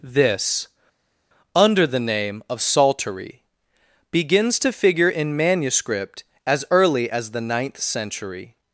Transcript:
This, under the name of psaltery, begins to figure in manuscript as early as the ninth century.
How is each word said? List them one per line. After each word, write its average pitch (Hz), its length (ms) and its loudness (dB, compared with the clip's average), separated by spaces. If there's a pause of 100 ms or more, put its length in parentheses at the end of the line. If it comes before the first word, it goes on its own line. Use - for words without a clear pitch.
This, 123 640 0 (880)
under 190 320 4
the 127 140 -2
name 107 500 -2
of 120 120 -6
psaltery, 131 800 0 (680)
begins 185 500 2
to 262 120 0
figure 180 380 2
in 151 260 -4
manuscript 143 880 -2 (220)
as 139 240 -2
early 160 400 4
as 113 220 -6
the 113 100 -4
ninth 117 380 -4
century. 104 760 -8 (180)